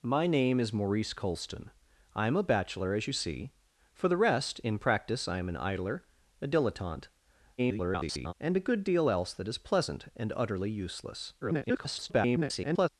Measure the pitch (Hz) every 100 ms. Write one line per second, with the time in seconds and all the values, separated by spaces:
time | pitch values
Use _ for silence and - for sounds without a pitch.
0 | 123 143 175 147 127 127 113 107 101 107
1 | 107 - 98 85 - - - - _ _
2 | _ - 107 170 185 107 92 95 92 104
3 | 123 131 - 65 127 _ _ _ _ -
4 | 185 175 226 127 - - 117 104 131 104
5 | - 110 - 90 90 80 87 95 92 147
6 | _ _ _ _ 143 156 120 - 92 73
7 | - _ _ _ _ - 123 101 90 95
8 | 82 - - - 156 185 185 233 196 175
9 | 147 92 90 - 98 113 - 190 147 71
10 | - - 110 - 113 95 101 107 90 -
11 | - - - - 208 160 120 127 143 -
12 | - 120 120 127 151 - 95 180 175